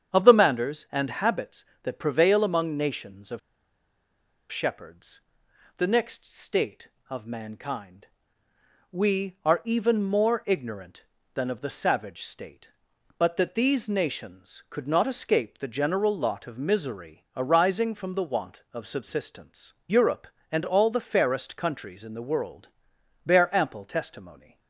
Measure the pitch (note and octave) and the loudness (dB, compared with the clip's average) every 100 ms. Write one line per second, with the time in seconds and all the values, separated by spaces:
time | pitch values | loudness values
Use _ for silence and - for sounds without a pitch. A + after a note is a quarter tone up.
0 | _ F#3 G#3 A3 E3+ A#2+ B2+ D3+ - C#3 | _ 8 10 10 6 4 -2 -4 -6 -4
1 | C#3 - G#3+ E3+ G#2+ - - _ - - | -4 0 0 0 -8 -10 -12 _ -8 -2
2 | D3+ C3+ F3+ G#3+ G#3 E3 E3 D3 D3 - | -2 4 6 6 2 0 -2 -2 -4 -4
3 | G2+ G2 G2+ A#2 _ _ _ _ _ _ | -12 -14 -12 -12 _ _ _ _ _ _
4 | _ _ _ _ _ - C#3+ - E2 F2 | _ _ _ _ _ -2 -2 -4 -18 -14
5 | - - _ _ _ _ _ - F3+ A#3 | -12 -12 _ _ _ _ _ -4 2 2
6 | A3 - - - - F#3+ A#2+ - - _ | 0 -8 -8 -8 -2 -2 -2 -6 -20 _
7 | _ C3 A2 A#2 A2 G#2+ C#3+ B2 F#2+ F#2+ | _ -10 -8 -10 -10 -10 -8 -8 -8 -20
8 | - _ _ _ _ _ _ _ _ F3+ | -20 _ _ _ _ _ _ _ _ -2
9 | G#3 F#3+ G3 _ D#3 E3+ A3+ A#3 G#3+ A3 | 0 0 -4 _ 2 2 2 0 2 0
10 | G3 G3+ A3 A#3 G#3+ F3+ B2 G#2 F2+ - | 0 2 2 0 0 -2 -2 -10 -14 -20
11 | _ _ _ - B2+ A#2+ C#3 - F#3 B2+ | _ _ _ -6 -4 -4 -6 -2 0 0
12 | G#2 F2 - - F2 C#2+ - _ _ _ | -4 -8 -6 -6 -10 -16 -20 _ _ _
13 | _ _ E3+ E3+ F3+ - C4 C#4 G#3 G3+ | _ _ 0 2 -2 0 0 0 0 0
14 | D#3+ - G#2 F#2 - - _ - B2+ D#3+ | 0 -2 -8 -16 -14 -14 _ -8 0 2
15 | A#3 A#3+ - F3+ A2 _ C3 A#2 D3 F#3+ | 2 0 2 2 0 _ -8 -2 0 2
16 | G#3 G3+ A#2+ G2+ - A2+ D3+ G#3 D3 G2 | 0 0 -2 -2 -10 -6 0 0 0 -8
17 | E2 D#2+ _ - C3 E3 F#3 F#3 A3+ G#3+ | -12 -20 _ -6 2 4 4 2 -2 -4
18 | F#3 F#3 E3 A#2+ F#2 - _ A#2+ G#2+ C3+ | -6 -4 -2 -2 -4 -16 _ -10 -4 -6
19 | - D3 - - D2+ - - _ - A3 | -2 -4 -4 -10 -12 -10 -10 _ 2 4
20 | G3+ G2+ - _ _ D#3+ F#3 F#3+ A3 A3+ | 4 0 -10 _ _ -4 2 2 4 0
21 | - G3+ C3+ B2+ - - F3 C3+ G2+ F#2 | 0 2 2 0 -4 -4 -4 -4 -12 -14
22 | A2 A2 B2 D3+ G2 C#2+ - _ _ _ | -12 -10 -2 -2 -2 -10 -20 _ _ _
23 | _ _ D3+ F3+ F3 G3 D#3+ G#2 G2 E3 | _ _ 2 4 4 0 -2 -6 -6 -6
24 | - - F2+ C#2+ D2 _ | -6 -10 -18 -20 -20 _